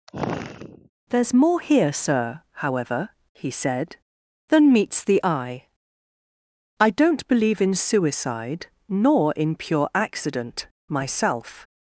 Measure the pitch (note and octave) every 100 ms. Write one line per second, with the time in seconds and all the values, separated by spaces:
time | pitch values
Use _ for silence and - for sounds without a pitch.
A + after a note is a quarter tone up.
0 | - - - - - - - - _ _
1 | _ A#3+ A#3+ B3 D#4+ F4 - D4 D3+ D3
2 | - C3+ A#2 D3 _ - D3 B2+ A#2+ B2+
3 | G3 _ _ - C#3+ - C#3 B2+ - -
4 | _ _ _ _ _ D#4 D4 A#3 G3 -
5 | - G3 F#3 D3+ B2 B2 _ _ _ _
6 | _ _ _ _ _ _ _ _ A3 G3
7 | D#4+ C#4+ - A#3+ G#3+ G#3+ F#3+ F#3+ - G#3+
8 | D#3+ - C3+ A2+ A#2 E3 - _ _ F#3+
9 | B3 D4 D3+ - D3+ D#3 - D#3 D3 F#3
10 | G#3+ - D3+ C3+ A#2 - - _ _ D3
11 | C3+ - G#3 A#2+ - - - _